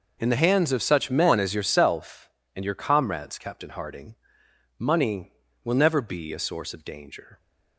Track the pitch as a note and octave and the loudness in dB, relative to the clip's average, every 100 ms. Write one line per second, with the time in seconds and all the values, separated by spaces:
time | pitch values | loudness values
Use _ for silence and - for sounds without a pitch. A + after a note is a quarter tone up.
0 | _ _ A#2 B2 E3+ G3 D#3 B2+ - C#3+ | _ _ 0 2 4 4 2 0 2 2
1 | - C3+ F3 A2 G2 G#2 G2 - C#3+ E2 | 2 2 4 4 2 -2 0 4 4 2
2 | - - - _ _ - F#2+ G2 - D3 | -6 -20 -20 _ _ -6 -6 -6 2 2
3 | A#2+ E2 D2 - - - E2 - D2+ C#2 | 2 -4 -8 -12 -12 -12 -12 -8 -10 -10
4 | D2+ - _ _ _ _ _ _ B2 E3 | -16 -20 _ _ _ _ _ _ 0 2
5 | A#2+ G2 E2+ _ _ _ A#2 B2+ D#3 D#3 | 0 -2 -8 _ _ _ -2 2 4 2
6 | A2+ F2+ D#2 D#2 - E2 D2+ D#2+ E2 D2 | -2 -8 -6 -8 -6 -6 -8 -10 -12 -12
7 | D2 - - - _ _ _ | -14 -18 -20 -20 _ _ _